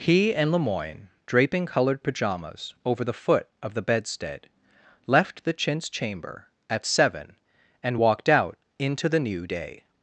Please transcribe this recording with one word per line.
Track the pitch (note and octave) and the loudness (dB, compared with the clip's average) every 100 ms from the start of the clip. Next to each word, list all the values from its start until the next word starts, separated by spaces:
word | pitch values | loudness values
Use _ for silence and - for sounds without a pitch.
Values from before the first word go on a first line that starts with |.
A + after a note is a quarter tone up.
He | - F3+ G#3 | 4 4 4
and | F3+ D3+ | 0 0
Lemoyne, | F3 C3+ F2+ D#2 D2+ G#2 _ - | 2 0 -2 -6 -10 -20 _ 0
draping | B2 C3+ F3+ F3+ | 2 4 0 -2
colored | C3+ B2+ C#3 | 0 0 0
pajamas | - C3 A2 F2+ D#2+ - - _ | -4 -2 -4 -4 -8 -14 -18 _
over | B2 A#2+ | -4 -2
the | A#2+ | -2
foot | - - D3 - _ | -4 2 2 0 _
of | G#2+ | -8
the | A2 | -4
bedstead, | G2+ A2+ G#2 - E2 C#2+ _ _ _ _ _ _ | 0 -2 -2 -10 -10 -10 _ _ _ _ _ _
left | - C3+ F#3+ - | 2 2 2 -6
the | - | -6
chintz | D#3+ - D3+ - | -4 -4 -4 -6
chamber | - A2+ F#2+ D2+ - _ _ - | -8 -8 -8 -12 -16 _ _ -6
at | A2 - | -6 -2
seven | - C#3+ E2 D2 _ _ _ _ _ | 2 2 0 -14 _ _ _ _ _
and | B2+ A#2+ | -4 2
walked | A2+ G#2+ - | 4 4 4
out | D3 F2+ - _ - | 4 4 -6 _ -6
into | C#3 C#3+ E3 | -4 -2 0
the | D#3+ | 0
new | B2 F2+ | 0 -4
day. | F2+ F2 D2 - _ _ | -6 -6 -8 -14 _ _